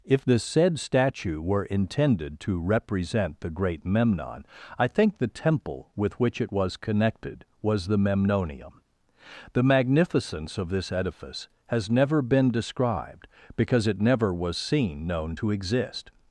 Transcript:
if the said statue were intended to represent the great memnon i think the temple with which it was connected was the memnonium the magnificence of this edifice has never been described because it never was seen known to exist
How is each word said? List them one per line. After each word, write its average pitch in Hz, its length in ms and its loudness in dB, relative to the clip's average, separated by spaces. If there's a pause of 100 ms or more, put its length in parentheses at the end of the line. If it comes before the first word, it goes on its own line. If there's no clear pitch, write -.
if 135 220 2
the 123 160 4
said 160 400 2
statue 127 600 0
were 95 240 0
intended 98 760 0
to 92 200 -2
represent 92 800 -2
the 87 100 -6
great 85 340 -2
memnon 95 600 0 (340)
i 123 80 2
think 208 300 2
the 123 100 -2
temple 101 720 -4
with 101 240 -2
which 120 200 0
it 104 120 -2
was 95 240 0
connected - 680 -2 (160)
was 107 260 0
the 104 120 2
memnonium 98 800 0 (720)
the 123 100 2
magnificence 131 920 2
of 90 120 -4
this 95 240 -2
edifice 90 560 -6 (180)
has 110 240 -2
never 139 300 2
been 131 300 4
described 110 760 -4 (300)
because 113 300 2
it 101 140 -2
never 110 320 2
was 87 240 -4
seen 87 480 -2
known 82 300 -4
to 107 160 -4
exist 104 600 -4 (200)